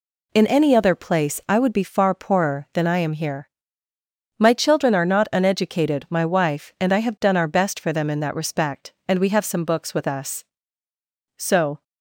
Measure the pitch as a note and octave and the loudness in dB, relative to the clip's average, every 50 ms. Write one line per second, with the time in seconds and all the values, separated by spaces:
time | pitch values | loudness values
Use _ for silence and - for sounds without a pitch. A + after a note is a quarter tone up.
0 | _ _ _ _ _ _ _ G#3+ A3 G#3 A3+ C#4+ D#4 D4 B3+ A3+ G3+ F#3+ E3+ _ | _ _ _ _ _ _ _ 2 2 4 4 4 4 6 4 4 4 2 0 _
1 | - - F3+ D#3+ D3+ D3 - - _ - G3 A3+ C4 C4 G#3 G3+ F#3 - - - | -2 -2 -2 0 0 -2 -4 -8 _ -2 0 0 0 0 0 -2 -4 -2 0 0
2 | G3 F#3+ F#3 _ - - G3 F#3 E3 D3 C#3 C#3 C#3+ _ _ E3+ E3+ E3+ F3 F3+ | 0 0 0 _ -4 -2 0 0 2 0 -2 -6 -10 _ _ -2 0 0 0 -2
3 | E3+ D#3+ D#3 D3+ E3 D3+ C#3 C#3 C#3+ _ _ _ _ _ _ _ _ _ _ _ | -2 -4 -4 -4 -6 -6 -6 -8 -12 _ _ _ _ _ _ _ _ _ _ _
4 | _ _ _ _ _ _ _ _ G#3+ A3+ B3 - - D4+ D4+ D4 C#4 B3+ G#3+ F3+ | _ _ _ _ _ _ _ _ 4 4 4 4 2 2 2 4 4 2 2 2
5 | F3 F3 F#3+ G3+ G#3+ - - F#3+ F3+ F#3+ G3 - F#3 - - F3+ D#3+ D3+ D3 C#3 | 2 2 2 0 0 0 0 0 0 0 0 -2 -6 -6 -2 -2 -2 -2 -2 -4
6 | - _ E3+ E3 E3 E3 F3+ F#3+ F3+ D#3+ C#3+ D3+ - - _ _ F#3 F#3 F#3+ G#3 | -6 _ -4 -2 -2 0 0 0 0 0 -2 -6 -10 -16 _ _ -2 0 0 0
7 | A3+ A#3+ G#3 _ - G3+ F#3+ F3+ E3 D3+ D3+ F3+ F#3+ G3 - - - E3+ D3+ D#3+ | -2 -4 -4 _ 0 2 2 2 -2 0 0 0 0 0 -6 -6 -6 -4 -4 -2
8 | D3+ D3+ D3+ D3 D3+ C#3 - - D#3+ - - - D#3+ C#3+ C3+ _ _ - _ _ | -2 -2 -2 -4 -4 -4 -6 -6 -8 -6 -4 -4 -4 -4 -6 _ _ -20 _ _
9 | _ - F#3+ F3+ F#3+ G3 G3+ G#3+ G3+ - - F3 E3 D#3 E3 D#3+ - - - E3 | _ -2 0 0 0 0 0 -2 -2 -2 -6 -4 -2 -2 -4 -4 -4 -6 -6 -4
10 | - D3+ C#3 C3+ C#3 - - - _ _ _ _ _ _ _ _ _ _ _ _ | -4 -4 -6 -6 -8 -10 -12 -12 _ _ _ _ _ _ _ _ _ _ _ _
11 | _ _ _ _ _ _ _ _ - - G#3 F3+ D#3+ C#3+ D3 - _ _ _ _ | _ _ _ _ _ _ _ _ -2 0 2 2 2 0 -4 -8 _ _ _ _